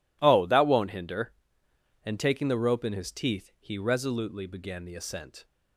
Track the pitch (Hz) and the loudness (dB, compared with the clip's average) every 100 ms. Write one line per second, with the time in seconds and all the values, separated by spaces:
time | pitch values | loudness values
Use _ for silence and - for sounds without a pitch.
0 | _ _ 147 113 87 127 147 127 98 98 | _ _ 6 6 6 4 6 2 2 -8
1 | 87 90 120 _ _ _ _ _ _ _ | -8 -6 -8 _ _ _ _ _ _ _
2 | - 107 143 139 143 120 120 120 113 98 | -8 -2 0 0 0 0 2 0 -2 -6
3 | 90 - 135 98 - _ - 101 104 127 | -8 -6 -4 -4 -8 _ -10 -4 -2 -2
4 | 135 - 110 101 92 95 95 90 87 87 | -2 -4 -4 -8 -10 -10 -10 -10 -10 -12
5 | - 92 78 - - _ _ | -10 -10 -12 -20 -20 _ _